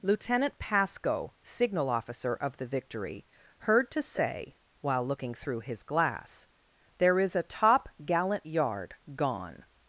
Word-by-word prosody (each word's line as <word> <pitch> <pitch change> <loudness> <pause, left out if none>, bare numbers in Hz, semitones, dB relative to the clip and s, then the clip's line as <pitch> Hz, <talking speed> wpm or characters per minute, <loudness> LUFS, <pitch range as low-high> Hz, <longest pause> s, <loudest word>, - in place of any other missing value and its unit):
Lieutenant 245 +7 +2
PASCO, 200 -2 +1
Signal 195 - +1
Officer 120 0 -1
of 140 +2 -5
the 130 - -6
Victory, 130 +1 -6 0.3
heard 235 +4 +4
to 310 - 0
say 300 - -1 0.2
while 130 -3 0
looking 130 -3 -4
through 120 0 -5
his 115 -3 -7
glass, - - 0 0.5
"There 180 +1 +5
is 190 -1 +2
a 175 - +2
top 225 +8 +5 0.2
gallant 180 +2 0
yard 140 - -2 0.2
gone." 125 - -4
155 Hz, 135 wpm, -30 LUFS, 125-200 Hz, 0.5 s, There